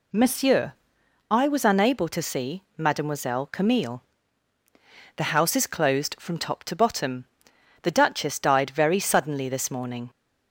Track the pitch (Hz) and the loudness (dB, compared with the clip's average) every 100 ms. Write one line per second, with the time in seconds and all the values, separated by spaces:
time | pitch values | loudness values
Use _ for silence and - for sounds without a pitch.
0 | _ 196 247 - 269 190 131 _ _ _ | _ 0 2 2 2 2 0 _ _ _
1 | _ _ _ 220 285 285 226 196 220 269 | _ _ _ 2 2 2 4 4 2 2
2 | 165 - - 143 127 185 _ - 156 147 | -2 -4 -4 -4 -6 -8 _ -2 0 0
3 | 147 147 131 123 139 - 208 247 127 123 | -4 -4 -4 -4 -4 -2 0 0 -2 -8
4 | _ _ _ _ _ _ _ _ _ - | _ _ _ _ _ _ _ _ _ -20
5 | - - 151 151 170 269 - - 147 135 | -20 -6 0 2 2 0 -2 0 2 2
6 | 147 - - 165 - - - 170 226 - | -2 -8 -8 -6 -4 -6 -6 0 0 0
7 | 139 127 - _ _ _ _ _ 175 208 | -4 -6 -12 _ _ _ _ _ 0 2
8 | 285 - 147 - 151 135 135 - 156 196 | 2 2 -6 -2 2 2 2 2 2 2
9 | - 180 147 139 131 131 - 131 127 120 | 2 2 2 -4 -4 -4 -4 -6 -8 -8
10 | 123 _ _ _ _ | -12 _ _ _ _